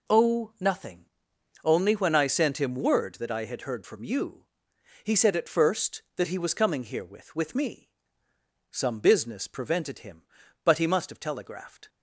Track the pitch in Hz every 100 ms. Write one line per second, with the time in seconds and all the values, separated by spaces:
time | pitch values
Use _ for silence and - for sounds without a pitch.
0 | _ 220 233 233 214 _ 190 180 107 87
1 | _ _ _ _ _ _ 156 165 196 214
2 | 185 156 139 - 156 139 135 123 156 220
3 | 98 - 117 113 110 117 - 120 - 101
4 | 123 269 143 - _ _ _ _ _ -
5 | - 220 214 170 - - 156 214 - -
6 | _ - 170 180 170 - 214 143 107 120
7 | 90 98 - 160 160 247 269 - _ _
8 | _ _ _ _ _ _ _ - 131 110
9 | 165 202 120 101 - - 120 170 147 -
10 | 107 80 _ _ - _ - 156 165 180
11 | - - 156 131 98 101 - - - _